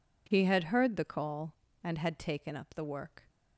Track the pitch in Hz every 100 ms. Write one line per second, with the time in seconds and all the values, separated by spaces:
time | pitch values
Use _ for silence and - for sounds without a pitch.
0 | _ _ - 196 185 190 160 240 254 185
1 | 156 - 151 147 156 _ _ _ 175 165
2 | 170 156 - 147 - 143 - - 151 143
3 | - - _ _ _